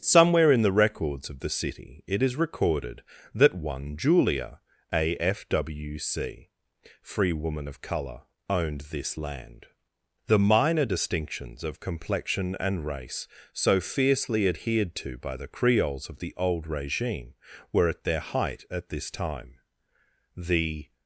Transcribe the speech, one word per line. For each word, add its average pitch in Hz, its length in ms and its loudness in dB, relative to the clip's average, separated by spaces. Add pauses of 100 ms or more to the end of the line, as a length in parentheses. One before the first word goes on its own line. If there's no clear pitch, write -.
Somewhere 170 480 8
in 120 120 6
the 101 80 6
records 92 580 2
of 69 120 -10
the 80 80 -4
city - 580 -8
it 101 160 0
is 127 120 0
recorded 78 680 0 (320)
that 143 180 6
one 73 420 -6
Julia, 80 640 0 (320)
a 82 260 0
F 90 320 -2
W 73 500 -4
C 62 500 -8 (540)
(free 92 300 0
woman 76 340 -4
of - 160 -12
color), 69 380 -6 (280)
owned 80 400 0
this 73 300 -6
land. 64 500 -10 (600)
The 107 100 6
minor 127 460 4
distinctions 78 800 -4
of 78 160 -6
complexion 92 800 -4
and 92 260 -2
race 69 420 -8 (260)
so 98 280 2
fiercely 131 680 0
adhered 104 500 0
to 65 200 -8
by 67 180 -8
the 67 120 -8
Creoles 90 640 0
of 71 80 -14
the 85 180 -8
old 87 300 0
regime 71 680 -6 (400)
were 87 160 6
at - 140 -4
their 82 160 0
height 80 500 -4
at 90 200 -6
this 76 200 -6
time. 67 460 -6 (840)
The 82 520 0 (160)